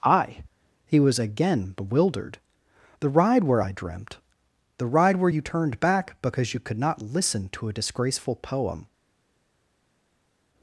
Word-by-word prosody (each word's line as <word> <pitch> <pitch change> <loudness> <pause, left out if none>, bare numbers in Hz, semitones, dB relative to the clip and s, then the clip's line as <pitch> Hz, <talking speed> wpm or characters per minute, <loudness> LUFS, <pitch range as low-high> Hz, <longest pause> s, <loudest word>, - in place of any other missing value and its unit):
"I" - - +3 0.4
he 150 - +4
was 135 -4 +4
again 110 - -1
bewildered. 145 - -1 0.6
"The 145 - 0
ride 185 - +5
where 125 -8 +3
I 95 -2 -1
dreamt" 95 +2 -11 0.6
"The 125 - -4
ride 175 +9 +5
where 180 -1 +3
you 155 -3 +1
turned 160 -8 -3
back 185 +3 0
because 125 -3 -2
you 125 - -4
could 115 -2 -8
not 155 -1 -1
listen 110 - -1
to 110 +3 -8
a - - -6
disgraceful 125 +4 -2
poem?" 135 +1 -6
130 Hz, 140 wpm, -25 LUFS, 110-165 Hz, 0.6 s, ride